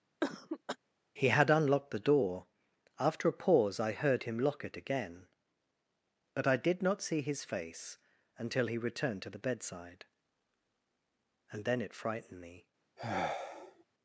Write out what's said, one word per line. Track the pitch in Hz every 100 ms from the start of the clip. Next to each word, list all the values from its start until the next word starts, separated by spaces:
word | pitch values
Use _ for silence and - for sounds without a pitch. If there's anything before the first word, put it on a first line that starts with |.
| _ _ - - - 320 - - _ _ _ -
He | 131
had | 120 139
unlocked | 156 147 139 -
the | 110
door; | 143 147 98 90 - _ _ _ _ -
after | 139 - 170
a |
pause | 147 - 156 104 95
I | 110
heard | 107 147 123
him | 123 113
lock | 139 -
it | - -
again. | - 135 95 87 - _ _ _ _ _ _ _ _ _ _
But | - 135
I | 131
did | 165 180
not | 185 202
see | - 156
his | 135 143
face | - 101 82 - - - _ _ _ -
until | 117 131 113
he | 117
returned | 117 - 139 95
to | -
the | 101
bedside. | 131 117 - 90 87 92 - _ _ _ _ _ _ _ _ _ _ _ _ _ _
And | 107
then | 104 123
it | 110
frightened | - 113 113 - 90
me. | 85 90 _ _ _ - 113 - - - - - - - _ _